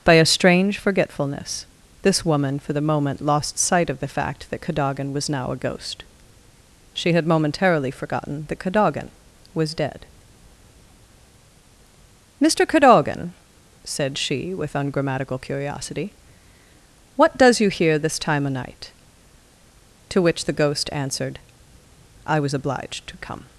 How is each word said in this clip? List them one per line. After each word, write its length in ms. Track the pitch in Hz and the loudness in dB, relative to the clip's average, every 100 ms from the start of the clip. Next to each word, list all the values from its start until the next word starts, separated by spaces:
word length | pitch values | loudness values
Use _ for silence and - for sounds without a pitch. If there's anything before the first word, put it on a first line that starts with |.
By 120 | - | 8
a 100 | 165 | 6
strange 540 | 160 - 185 175 196 202 | 6 4 4 4 2 0
forgetfulness, 880 | 208 185 160 - 139 143 - - - - - - | -2 0 -2 -4 -6 -6 -10 -12 -12 -20 -20 -2
this 240 | 196 185 | 0 0
woman 340 | 170 147 139 143 | 0 0 0 -4
for 140 | - | -4
the 80 | 147 | -2
moment 400 | 151 151 143 - | 0 0 0 -2
lost 380 | 151 147 - - | 0 0 0 -4
sight 280 | - 180 165 | 0 2 0
of 120 | 156 | -4
the 80 | 139 | -6
fact 400 | - 143 - - | -4 -6 -8 -10
that 120 | - | -8
Cadogan 520 | - 151 139 139 139 | -4 -2 -2 -4 -6
was 160 | 139 143 | -6 -4
now 220 | 143 127 | -4 -4
a 40 | |
ghost; 500 | 131 127 - - - - - - - - - _ - - | -6 -6 -8 -12 -14 -16 -20 -20 -20 -20 -20 _ -20 -14
she 220 | - 175 | -4 0
had 140 | 165 160 | 0 2
momentarily 640 | 160 151 - 190 160 131 | 2 0 0 0 2 -2
forgotten 540 | - 151 135 - 147 151 | -8 -6 -6 -6 -10 -8
that 100 | - | -8
Cadogan 540 | 185 202 190 143 - - - - - | -2 0 0 -2 -12 -20 -20 -20 -10
was 220 | 165 156 | -4 -4
dead. 320 | 160 147 - - - - - - - - - - - - - - - _ _ _ _ - _ - _ _ _ | -4 -6 -6 -20 -20 -20 -20 -20 -20 -20 -20 -20 -20 -20 -20 -20 -20 _ _ _ _ -20 _ -20 _ _ _
'Mister 260 | 311 - | 2 2
Cadogan,' 680 | 359 311 269 196 139 - 175 - _ _ _ - | 2 6 8 8 6 -6 -10 -12 _ _ _ -20
said 340 | - - 139 139 | -10 -4 -4 -4
she, 380 | - 135 170 | -4 -4 -4
with 180 | 185 151 | -6 -4
ungrammatical 640 | 143 139 143 139 135 135 131 | -4 -2 -2 -2 -4 -6 -8
curiosity, 760 | - 139 143 - - 143 196 - - - - - _ - _ _ _ | -6 -6 -6 -8 -10 -8 -10 -12 -20 -20 -20 -20 _ -20 _ _ _
'what 220 | - 320 - | 2 2 8
does 220 | 254 226 | 6 6
you 100 | 202 | 2
here 300 | - 165 156 | 4 2 2
this 180 | 156 - | 0 -4
time 300 | - 147 139 | -2 -2 -2
o' 40 | |
night?' 400 | 131 - - - - - _ - - _ _ - _ _ _ - | -4 -8 -16 -20 -20 -20 _ -20 -20 _ _ -20 _ _ _ -2
To 140 | 196 | 2
which 240 | 170 - - | 2 0 -4
the 80 | |
ghost 340 | 147 147 147 - | 0 0 0 -4
answered, 460 | 147 139 - 135 135 - _ - - - - - - - | -4 -6 -6 -8 -10 -20 _ -20 -20 -20 -20 -20 -16 -4
'I 140 | 156 | -2
was 140 | 143 | 0
obliged 520 | 139 143 127 - - - | -2 -4 -6 -8 -12 -14
to 100 | - | -16
come.' 260 | - - - | -12 -12 -14